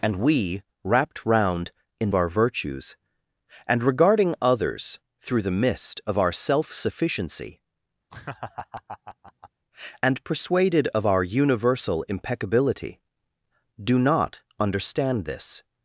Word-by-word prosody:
And 110 -3 0
we, 100 - +1 0.2
wrapped 125 +9 0
round 95 -7 +1 0.3
in 110 - -1
our 90 -2 +3
virtues, 85 - 0 0.7
and 120 0 +2
regarding 170 +7 +4
others 125 -1 0 0.2
through 120 -3 -1
the 100 -1 -3
mist 120 +7 0
of - - -3
our - - +3
self 145 +2 +1
sufficiency, 105 - -3 2.4
and 130 +1 +1
persuaded 170 0 +2
of 110 0 -2
our 95 -2 +4
universal 125 - +1
impeccability, 115 +4 -2 0.8
do 125 +5 +2
not 145 +6 +1 0.2
understand 105 - -1
this. - - -2
120 Hz, 100 wpm, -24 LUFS, 100-140 Hz, 2.4 s, regarding